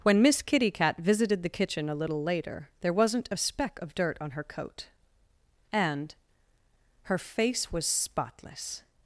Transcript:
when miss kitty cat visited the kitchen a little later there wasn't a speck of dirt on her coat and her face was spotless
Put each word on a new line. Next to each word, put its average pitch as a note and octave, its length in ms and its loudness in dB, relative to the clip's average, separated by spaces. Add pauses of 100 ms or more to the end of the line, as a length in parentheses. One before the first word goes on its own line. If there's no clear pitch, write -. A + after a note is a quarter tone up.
when G3+ 160 8
miss C#4 220 6
kitty C4+ 300 2
cat D#3+ 260 0
visited G3+ 460 2
the F3 60 -4
kitchen D#3+ 380 -2
a D3+ 60 -4
little D3+ 300 -2
later D#3 460 -4 (120)
there F3 120 0
wasn't A3 360 2
a G3 80 -4
speck - 460 -4
of D#3 100 -12
dirt E3 260 -2
on D3+ 120 -6
her C#3+ 120 -8
coat - 440 -12 (840)
and D#3 440 -2 (880)
her F#3 160 0
face - 520 -2
was E3 140 -4
spotless - 960 -6 (240)